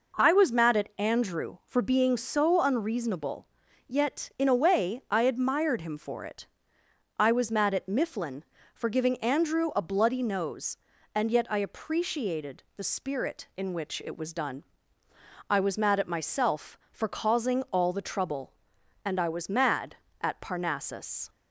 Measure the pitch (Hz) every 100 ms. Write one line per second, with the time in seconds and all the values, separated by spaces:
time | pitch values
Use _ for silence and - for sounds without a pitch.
0 | _ - 254 381 339 233 233 220 - -
1 | 208 233 208 170 117 - _ 247 190 262
2 | 254 247 - 294 311 359 285 247 208 233
3 | 233 175 143 - - _ _ _ _ 254
4 | 285 - - - 277 247 311 330 180 240
5 | _ 214 247 240 254 285 320 233 165 151
6 | - 113 95 - - _ _ _ _ _
7 | _ - 220 240 233 220 208 190 - 214
8 | 330 226 156 131 _ _ - - 226 240
9 | 247 254 233 294 320 320 330 - 165 196
10 | 226 254 240 196 156 120 - - _ _
11 | _ 214 220 240 233 208 202 - - 320
12 | 349 311 214 160 143 135 _ - 190 -
13 | 269 277 175 - - - 190 175 151 -
14 | 170 156 160 165 147 131 - _ _ _
15 | _ _ - - - 202 196 190 208 202
16 | - 170 - - 240 156 - - _ -
17 | 220 - 214 233 233 254 262 185 180 180
18 | - - 180 143 135 _ _ _ _ _
19 | 202 190 170 165 - 214 262 143 127 -
20 | _ _ 165 - - 175 175 143 - 120
21 | - - - _ _